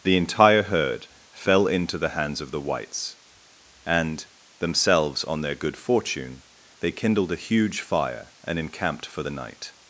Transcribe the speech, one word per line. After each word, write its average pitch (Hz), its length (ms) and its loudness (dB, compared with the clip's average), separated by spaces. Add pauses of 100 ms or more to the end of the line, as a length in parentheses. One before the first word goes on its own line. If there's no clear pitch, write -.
The 95 140 4
entire 107 460 6
herd 78 440 -2 (220)
fell 98 360 4
into 90 320 0
the 78 120 -2
hands 73 300 -4
of 69 120 -10
the 73 80 -4
whites, 67 580 -8 (680)
and, 82 420 -2 (340)
themselves 82 680 2
on 78 160 -4
their 73 140 -4
good 76 200 -4
fortune, 65 680 -2 (380)
they 85 120 -2
kindled 104 400 0
a 85 40 -2
huge 107 440 0
fire 64 520 -4 (120)
and 82 160 -4
encamped 78 460 -6
for - 180 -8
the 71 80 -6
night. 64 420 -12 (180)